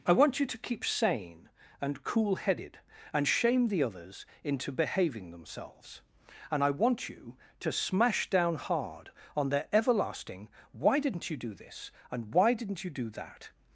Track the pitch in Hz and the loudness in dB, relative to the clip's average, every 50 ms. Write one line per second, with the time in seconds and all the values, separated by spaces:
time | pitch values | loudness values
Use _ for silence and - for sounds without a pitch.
0 | _ - 180 208 277 294 - - 285 254 - - - - 240 - - - - - | _ 6 6 8 6 4 4 0 -2 -2 -4 -10 -6 -6 -6 -4 -4 -4 0 2
1 | 233 196 151 110 92 85 85 82 - - _ _ - - - _ 143 139 143 - | 2 2 2 0 -2 -8 -14 -16 -20 -20 _ _ -20 -20 -10 _ -4 -4 -4 -4
2 | _ - - 226 220 208 190 - - 202 175 120 92 - - - _ _ - - | _ 0 0 2 2 2 0 0 2 0 0 0 -2 -12 -14 -20 _ _ -20 -20
3 | - - - 151 143 - - - - 233 254 254 247 220 208 170 139 113 95 90 | -16 -2 0 0 2 2 2 2 2 2 4 4 2 2 2 2 2 0 0 -8
4 | 85 92 98 - - - - - - 156 143 127 - - 131 127 156 127 - 190 | -14 -14 -14 -16 -16 -18 -20 -8 -2 -2 -2 -2 -2 -4 -2 0 -2 0 2 0
5 | 180 160 113 110 92 85 85 85 80 - - - 90 - - - - - - - | 0 0 0 -6 -10 -10 -12 -14 -14 -12 -12 -10 -12 -12 -14 -18 -20 -20 -20 -20
6 | _ _ _ _ _ - - - - - 156 143 143 143 143 139 202 254 247 - | _ _ _ _ _ -20 -20 -20 -6 -4 0 2 2 2 2 2 2 2 2 0
7 | - - - - - 120 123 _ - - _ _ - 165 131 - - - 185 185 | -4 -10 -12 -12 -14 -16 -16 _ -20 -20 _ _ -4 -2 -2 -2 -2 0 2 4
8 | 226 247 202 - - - - 180 175 170 165 143 - - 180 151 120 87 80 80 | 4 4 2 -2 -2 2 2 4 4 4 0 -2 -2 0 0 0 0 -4 -8 -12
9 | - - _ - - - - 151 139 139 139 143 - - - 214 220 262 240 214 | -16 -18 _ -20 -20 -6 -2 -2 0 0 0 -2 0 2 2 4 4 4 2 2
10 | 135 101 - - - - 95 92 107 - _ - - _ - 107 135 - 254 302 | 2 0 -4 -8 -10 -10 -10 -10 -12 -16 _ -20 -20 _ -10 2 2 4 4 4
11 | - - - 170 - - 160 123 - 113 98 - - - - - - - _ - | 0 0 -2 -2 -4 -6 -6 -4 -4 -6 -8 -8 -14 -16 -14 -14 -14 -14 _ -20
12 | - - - 123 113 107 123 175 196 233 247 - 233 196 202 - - 180 143 139 | -10 -6 -6 -6 -4 2 4 4 6 6 4 0 -2 -6 -6 -6 -6 -6 -4 -4
13 | 120 113 107 - 85 - - - - - _ _ _ _ _ | -4 -4 -6 -8 -10 -10 -14 -18 -20 -20 _ _ _ _ _